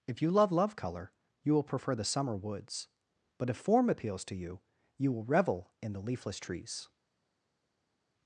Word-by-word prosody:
If 125 0 -6
you 160 +2 +4
love 210 0 +7
love 200 +6 +3
colour, 90 +1 -7 0.3
you 150 - +4
will 150 -1 +5
prefer 135 -2 -2
the 105 -4 -4
summer 130 +1 +1
woods; 100 0 -7 0.5
but 125 0 -2
if 125 - -3
form 235 +4 +5
appeals 100 - -2
to - - -7
you, 90 0 -9 0.4
you 140 -1 +2
will 110 -3 -5
revel 120 - +3
in 110 -2 -5
the 100 - -8
leafless 105 -3 -5
trees." - - -7
125 Hz, 175 wpm, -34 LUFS, 100-150 Hz, 0.5 s, love